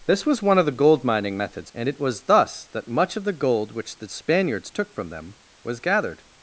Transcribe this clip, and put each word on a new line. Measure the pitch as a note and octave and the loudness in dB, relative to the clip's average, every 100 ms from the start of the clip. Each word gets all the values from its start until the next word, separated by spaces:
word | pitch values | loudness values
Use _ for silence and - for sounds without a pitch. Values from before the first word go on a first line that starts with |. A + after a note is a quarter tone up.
This | - G3 | 0 0
was | D4+ C4+ | 2 0
one | G3+ F#3+ | 4 4
of | |
the | D#3 | 4
gold | B2 D3 D#3 | 4 6 6
mining | B2 A2 G2+ G2 | 4 0 0 -4
methods | G2+ - E2 | -4 -6 -12
and | - A#2+ | -6 -6
it | C#3 | -2
was | C3+ A2+ | -4 -4
thus | - G#3 A#2+ - - | 4 4 4 -4 -10
that | A2+ A2 | -10 -4
much | B2 F3+ | -2 0
of | G#3+ | -2
the | G3 | -6
gold | D#3+ C#3 A#2 G#2+ | -2 0 0 -2
which | A2+ - - | -8 -10 -14
the | G#2+ | -14
Spaniards | - - F3 F3+ G#2 - | -8 0 0 2 -4 -6
took | - G3+ | -8 -6
from | - F2 | -8 -10
them | E2 E2 G#2 _ _ | -12 -16 -20 _ _
was | A#2 A#2+ | -10 -6
gathered. | E3+ G#3 A2+ D2+ _ _ | 0 0 -2 -10 _ _